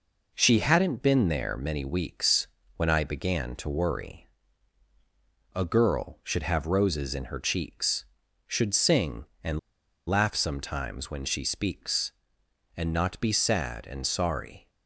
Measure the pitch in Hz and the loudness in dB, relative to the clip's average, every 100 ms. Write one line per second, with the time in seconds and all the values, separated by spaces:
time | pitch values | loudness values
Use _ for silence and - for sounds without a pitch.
0 | _ _ _ - - 110 113 165 185 117 | _ _ _ 0 4 4 4 2 2 2
1 | 139 139 92 76 53 55 73 73 67 87 | 4 4 4 2 -2 -4 -2 -2 -2 -2
2 | 82 _ - - - _ _ - 82 78 | -2 _ 0 0 -2 _ _ -2 2 2
3 | 76 71 92 87 62 62 78 73 87 55 | 0 -2 -2 -2 -4 -6 -4 0 0 -2
4 | - - - _ _ _ _ _ _ _ | -8 -16 -20 _ _ _ _ _ _ _
5 | _ _ _ _ _ 92 87 113 113 67 | _ _ _ _ _ -4 2 4 4 2
6 | - - - 87 76 82 71 95 101 76 | -4 -12 -4 -4 0 0 2 4 4 2
7 | 67 69 64 69 - 92 80 _ - - | -2 -4 -6 -6 -2 -2 -4 _ -4 -4
8 | - _ _ _ _ - 107 - - 147 | -8 _ _ _ _ -2 0 2 4 4
9 | 80 57 - _ 82 78 _ _ _ _ | 2 -4 -14 _ -4 -4 _ _ _ _
10 | - 98 107 - 82 69 - 71 62 52 | 0 2 2 0 -4 -4 -6 -6 -6 -8
11 | - 71 67 - 65 - 101 - - - | -8 -6 -4 -4 -4 -2 -4 -4 -4 -4
12 | - _ _ _ _ _ _ - 82 82 | -4 _ _ _ _ _ _ -4 0 0
13 | 92 - 117 - - 101 67 57 - 69 | 0 0 0 2 2 0 -2 -8 -10 -6
14 | 65 - 87 69 - - _ _ | -4 0 0 0 -6 -18 _ _